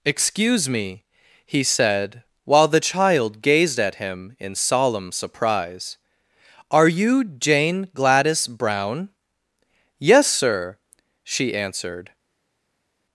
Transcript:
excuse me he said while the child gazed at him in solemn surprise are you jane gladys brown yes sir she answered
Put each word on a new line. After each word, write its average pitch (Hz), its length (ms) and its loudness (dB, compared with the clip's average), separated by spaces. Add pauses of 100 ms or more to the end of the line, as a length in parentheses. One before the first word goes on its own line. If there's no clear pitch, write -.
excuse 202 640 -2
me 104 360 -6 (420)
he 143 180 -2
said 104 600 0 (220)
while 151 220 6
the 156 140 2
child 151 640 0
gazed 147 380 2
at 98 160 -2
him 95 420 -10
in 98 160 -12
solemn 113 560 -2
surprise 92 880 -6 (720)
are 160 180 4
you 233 360 2
jane 156 720 0
gladys 139 520 2
brown 113 600 -4 (920)
yes 226 300 6
sir 95 500 -2 (460)
she 123 280 -4
answered 90 600 -8 (1040)